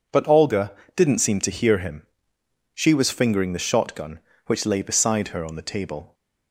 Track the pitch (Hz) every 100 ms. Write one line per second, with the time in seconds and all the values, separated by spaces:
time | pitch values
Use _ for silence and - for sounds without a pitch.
0 | _ 139 151 151 147 104 101 - _ -
1 | 160 110 - 98 - - 117 101 87 76
2 | _ _ _ _ _ _ _ - 160 151
3 | 127 - 120 101 92 87 - 117 - -
4 | 78 85 _ _ - 113 110 98 95 -
5 | 113 110 98 92 80 80 - 107 90 73
6 | 76 _ _ _ _